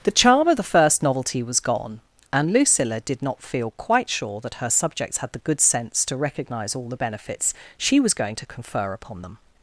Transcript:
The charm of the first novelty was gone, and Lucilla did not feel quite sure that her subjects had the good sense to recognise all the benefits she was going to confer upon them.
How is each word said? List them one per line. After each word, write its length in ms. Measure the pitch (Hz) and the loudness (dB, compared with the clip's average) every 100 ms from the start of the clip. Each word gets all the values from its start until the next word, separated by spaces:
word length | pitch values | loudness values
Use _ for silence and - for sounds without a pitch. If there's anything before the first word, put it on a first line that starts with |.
The 60 | - | 2
charm 360 | 214 233 269 320 | 4 6 6 6
of 100 | 277 | 2
the 60 | |
first 400 | 190 180 151 - | 4 4 6 4
novelty 400 | 147 131 131 131 | 2 0 -2 -4
was 160 | 120 123 | -2 -2
gone, 400 | - 113 117 110 _ _ _ | 0 -2 -4 -14 _ _ _
and 180 | 135 156 | 0 2
Lucilla 500 | 233 285 - 123 113 | 2 4 2 0 -4
did 200 | - 127 | -6 -4
not 220 | 139 - | -4 -6
feel 260 | - 131 113 - | -6 -4 -4 -8
quite 320 | - 240 - | 0 0 2
sure 300 | - 110 104 | -6 -6 -8
that 140 | 120 | -10
her 140 | - 120 | -6 -2
subjects 460 | - 160 - 135 - | 0 0 -4 -6 -6
had 140 | 127 | -8
the 80 | - | -6
good 220 | - 151 | -4 2
sense 420 | - 120 113 - | 2 2 -2 -4
to 100 | - | -4
recognise 580 | 131 143 - 135 117 104 | -2 -4 -4 -8 -6 -6
all 160 | 131 120 | -6 -8
the 80 | 127 | -6
benefits 560 | 120 107 - - - - - - | -6 -6 -10 -4 -4 -4 -18 -6
she 220 | - 277 | 2 4
was 160 | 233 | 4
going 200 | - 107 110 | 0 -2 -6
to 100 | - | -12
confer 460 | - - 123 98 | -14 -6 -4 -4
upon 320 | 95 - 95 | -6 -12 -14
them. 160 | 90 95 _ _ | -14 -16 _ _